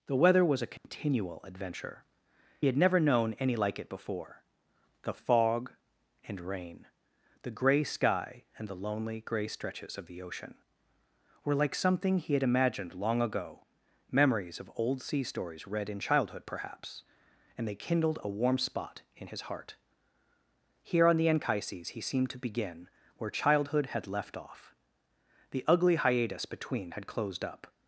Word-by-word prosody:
The 135 - -1
weather 180 +6 +8
was 145 -6 +3
a 120 - -2
continual 120 - -3
adventure; 95 -1 -9 0.6
had 135 -1 +3
never 185 +3 +6
known 120 -8 +4
any 130 +2 0
like 100 -3 0
it - - -9
before. - - -8 0.6
The - - -3
fog, 120 +1 +2 0.5
and 100 - -8
rain, 90 -1 -8 0.6
the - - -6
grey 135 +3 +4
sky - - 0
and 110 - -7
the 95 - -8
lonely 110 +3 -4
grey 110 -1 -2
stretches - - -7
of - - -9
the 90 +1 -11
ocean 90 -1 -9 0.9
were 145 - +1
like 145 0 +2
something 185 +1 +3
he 160 -4 -3
had 140 - +4
imagined 125 -8 +2
long 115 +5 +1
ago 120 -3 -3 0.4
memories 115 -11 +3
of - - -12
old 125 +4 0
sea 140 +2 -1
stories 85 -9 -6
read 105 +1 -3
in 100 -1 -5
childhood, - - +1
perhaps - - -8 0.5
and 115 - -3
they 105 - -4
kindled 160 +6 +1
a 105 - -4
warm 125 +6 +2
spot 130 - -4
in - - -12
his - - -7
heart. - - -9 1.1
Here 165 -1 +4
on 170 -1 +7
the 165 0 +4
Anchises 105 - 0
he 115 - -9
seemed 130 +1 0
to 125 - -8
begin 105 -8 -5 0.3
where - - -4
childhood 145 -1 +3
had - - -4
left 100 +1 -5
off. - - -15 0.8
The 130 - -3
ugly 175 +1 +7
hiatus 125 -5 +2
between 90 -3 -6
had 100 -1 -9
closed 100 -5 -4
up. - - -9
120 Hz, 160 wpm, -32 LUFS, 100-145 Hz, 1.1 s, weather